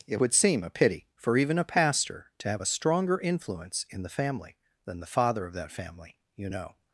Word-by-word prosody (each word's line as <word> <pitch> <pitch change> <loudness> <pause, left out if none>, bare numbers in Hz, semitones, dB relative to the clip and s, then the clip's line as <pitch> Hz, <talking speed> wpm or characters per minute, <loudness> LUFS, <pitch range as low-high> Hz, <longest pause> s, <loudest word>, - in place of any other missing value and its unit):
It - - -3
would - - +2
seem - - +6
a - - -9
pity - - +1
for 115 +1 0
even 150 +5 +3
a 170 - +1
pastor 155 -5 +1
to - - -5
have 105 -2 -4
a 95 - -6
stronger 180 - +2
influence 105 - -4
in 95 - -10
the 90 - -9
family 140 +3 -5 0.3
than 90 -1 -11
the 85 - -13
father 120 -2 +1
of 90 +1 -13
that 90 - -9
family, 85 0 -14 0.2
you 100 -1 -9
know. 95 -1 -9
110 Hz, 215 wpm, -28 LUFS, -, 0.3 s, seem